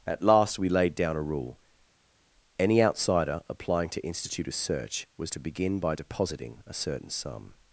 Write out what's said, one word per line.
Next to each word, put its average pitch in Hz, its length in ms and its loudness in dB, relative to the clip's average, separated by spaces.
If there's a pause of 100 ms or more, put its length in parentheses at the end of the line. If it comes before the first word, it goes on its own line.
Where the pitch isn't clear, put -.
At 85 180 -2
last, 107 340 6
we 95 120 0
laid 90 260 4
down 82 200 0
a 78 60 -2
rule: 71 380 -4 (1000)
any 107 200 6
outsider 85 720 2
applying 85 400 -2
to - 160 -6
institute 82 420 -6
a 69 40 -6
search - 560 -4 (100)
was 80 140 -6
to 76 100 -6
begin 90 400 -2
by 85 160 0
depositing 78 760 -4
a - 80 -16
certain - 360 -6
sum." 53 460 -10 (180)